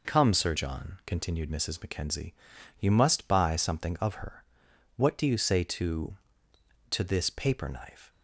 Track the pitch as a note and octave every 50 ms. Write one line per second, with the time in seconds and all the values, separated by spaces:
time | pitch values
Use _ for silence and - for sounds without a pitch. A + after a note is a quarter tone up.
0 | _ - - D#3 D3 A#2 F#2 - - F2+ D#2+ D2+ D2+ C2+ C2+ - - D#2+ F2+ -
1 | _ - F#2 E2 - - E2+ E2 D#2+ D2+ D#2 D2+ - - E2+ - - - - -
2 | D2+ D2+ - D#2 D2+ E2 _ _ - - - - - - _ _ - G2 G#2 A2
3 | C3 D#3 - - - _ G2 F#2+ F2+ D#2+ D#2+ E2 - - E2+ D#2 - E2+ F2 -
4 | G#2 G#2+ - - - - - - _ _ _ _ _ _ _ _ _ _ _ -
5 | B2+ D3 - - D#3 C#3 B2 G#2+ - - G2 F#2 E2+ - - - F2 E2+ E2 D#2+
6 | D#2 - G2 - _ _ _ _ _ _ _ _ _ _ _ _ _ _ - -
7 | G2 F2+ G2 F2+ - - - - - C#3 C3 - - C#2 C2+ - - - - -
8 | - - _ _